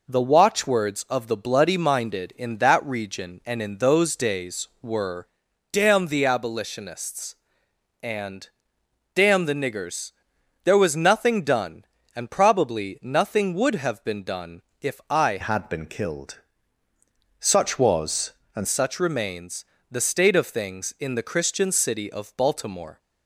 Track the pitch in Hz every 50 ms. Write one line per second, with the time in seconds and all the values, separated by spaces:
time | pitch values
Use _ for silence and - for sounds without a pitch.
0 | _ - 127 127 123 127 143 160 190 220 - - - 143 127 113 104 104 101 -
1 | - _ 131 131 117 113 113 101 - 123 123 135 156 170 190 180 170 147 139 127
2 | 117 113 101 95 90 85 - - 123 117 113 104 120 131 139 - - 143 127 117
3 | 110 98 - - 92 90 90 92 _ - 120 117 110 101 101 98 123 131 147 165
4 | 170 156 - - 127 110 98 92 90 90 - - - _ _ _ - 113 110 107
5 | 101 92 87 90 90 _ _ _ _ _ _ _ _ _ - 202 202 214 208 196
6 | 185 156 151 143 139 131 127 120 110 117 113 113 101 - - 113 104 90 80 -
7 | - - - - - - - _ _ _ _ _ _ _ _ _ _ _ _ _
8 | - 117 110 104 101 98 95 95 - _ _ _ _ _ _ _ _ _ _ _
9 | _ _ _ 180 196 208 202 185 175 147 143 147 139 127 107 104 92 87 - -
10 | - - _ _ _ _ _ _ _ _ _ _ _ 170 196 202 196 170 139 160
11 | 165 180 214 214 - 240 233 208 147 135 135 113 98 82 80 - _ _ _ _
12 | _ _ _ 120 120 113 - - 196 214 226 190 156 120 117 110 101 98 95 -
13 | - 123 135 156 202 - - 214 202 190 170 180 240 294 233 156 131 131 107 -
14 | _ 117 107 104 92 104 98 90 87 85 85 90 _ _ _ _ - 139 - -
15 | _ _ 143 156 151 123 101 92 - - 110 104 90 - 87 80 80 - - -
16 | 107 85 76 71 69 - - - _ _ _ _ _ _ _ _ _ _ _ _
17 | _ _ _ _ _ _ _ _ - - - 202 - - - - 131 110 87 80
18 | 78 78 - - - - _ _ _ _ _ 110 98 - - - 131 - - -
19 | 180 170 156 123 107 98 90 87 87 87 - - - _ _ _ _ _ 127 120
20 | - - - - 180 202 196 170 127 - - 117 104 95 92 95 92 - - _
21 | 143 135 127 117 - - - 170 170 - - - 196 190 180 - - 135 113 107
22 | 104 101 - 107 107 - _ - 127 139 151 - - 110 95 87 82 78 80 _
23 | _ _ _ _ _